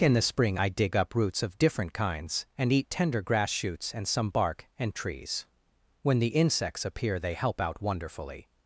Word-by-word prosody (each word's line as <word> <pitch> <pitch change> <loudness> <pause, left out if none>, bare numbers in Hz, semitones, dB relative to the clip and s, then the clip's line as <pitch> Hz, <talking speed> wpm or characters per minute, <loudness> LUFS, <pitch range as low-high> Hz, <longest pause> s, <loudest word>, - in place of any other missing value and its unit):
In 155 -6 +7
the 115 - +5
spring 115 -8 +3
I 95 +1 +2
dig 95 +1 0
up 95 -1 +2
roots 110 -3 +1
of 100 -3 -4
different 110 - +2
kinds, 85 -7 -2
and 130 -2 +1
eat 135 0 +4
tender 160 - +1
grass 105 +1 +1
shoots 90 -6 -2
and 110 -4 -7
some 110 -3 +1
bark - - 0
and - - -3
trees. - - -5 0.6
When 135 -4 +4
the 115 +5 +1
insects 160 -1 +3
appear 100 -5 -2
they 90 -1 -3
help - - -2
out - - -3
wonderfully. 90 -6 -6
110 Hz, 195 wpm, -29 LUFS, 95-120 Hz, 0.6 s, In